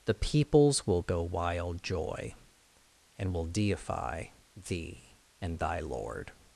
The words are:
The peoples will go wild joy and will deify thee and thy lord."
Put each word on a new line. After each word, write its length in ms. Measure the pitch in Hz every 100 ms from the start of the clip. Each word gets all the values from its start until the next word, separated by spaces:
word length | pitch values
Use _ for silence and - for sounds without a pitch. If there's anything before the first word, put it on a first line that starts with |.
The 80 | -
peoples 720 | 107 - 151 143 151 147 139 -
will 140 | 87
go 200 | 87 90
wild 640 | 85 87 87 87 87 87
joy 500 | - 92 - - - - - _ _ - _ _ _ -
and 160 | 95
will 120 | 90
deify 800 | 82 95 104 90 - - 60 82 - - -
thee 600 | - - 90 80 - - - - _
and 200 | 90 82
thy 200 | 80 85
lord." 520 | 76 64 53 50 - - -